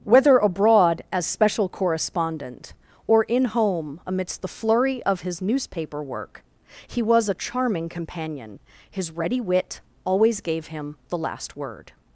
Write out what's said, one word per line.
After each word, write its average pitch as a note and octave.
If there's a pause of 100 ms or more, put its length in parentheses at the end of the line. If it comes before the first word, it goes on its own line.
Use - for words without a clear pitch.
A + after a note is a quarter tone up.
Whether C4
abroad G3
as F3+
special G#3
correspondent, D#3+ (320)
or A3
in B3
home F#3
amidst F#3
the F#3
flurry A#3+
of G3
his F3
newspaper F3+
work, B2 (440)
he -
was A3+
a G3
charming G#3+
companion; D#3 (300)
his F3
ready E3+
wit F3+ (220)
always G#3
gave D#3+
him D3+ (140)
the F3
last -
word. A2+ (240)